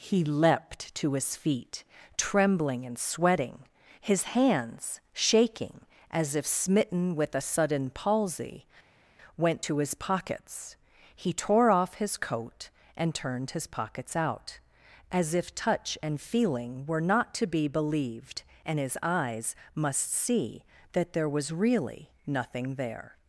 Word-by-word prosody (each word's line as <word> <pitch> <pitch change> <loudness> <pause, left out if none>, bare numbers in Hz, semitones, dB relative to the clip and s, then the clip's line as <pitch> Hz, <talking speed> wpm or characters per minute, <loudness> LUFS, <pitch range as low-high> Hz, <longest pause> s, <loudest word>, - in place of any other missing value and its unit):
He 195 -4 +1
leapt 160 +2 +2
to 155 -4 0
his 135 -1 0
feet, 140 -7 -3 0.3
trembling 160 -11 +3
and 120 -1 -10
sweating. 175 +11 +1 0.3
His 200 -4 +2
hands, 230 - +1
shaking 225 0 +3 0.3
as 155 -2 -1
if 145 - -1
smitten 180 -3 +2
with 150 -3 0
a 135 - +1
sudden 145 -2 +1
palsy, 205 +2 -1 0.7
went 165 0 +1
to 150 -3 -1
his 145 -1 0
pockets 190 -1 -4 0.4
he 180 - -3
tore 215 +7 +5
off 180 -1 +4
his 210 -2 -2
coat 115 0 -6 0.3
and 165 0 -1
turned 130 -2 -4
his 165 -3 -5
pockets 110 +8 -7
out, 155 -9 -3 0.5
as 175 -2 +1
if 175 - -1
touch 220 -3 0
and 150 -2 -3
feeling 130 - -1
were 160 +1 -1
not 200 +8 +3
to 230 - +1
be 160 -3 0
believed, 140 -5 -3 0.2
and 155 -2 -1
his 130 -2 -2
eyes 120 -11 -1 0.2
must 145 -3 0
see 240 -4 0 0.3
that 175 -2 -1
there 155 -2 0
was 150 +2 -2
really 210 -4 0 0.2
nothing 130 -1 -3
there. 120 -5 -7
155 Hz, 135 wpm, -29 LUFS, 135-180 Hz, 0.7 s, tore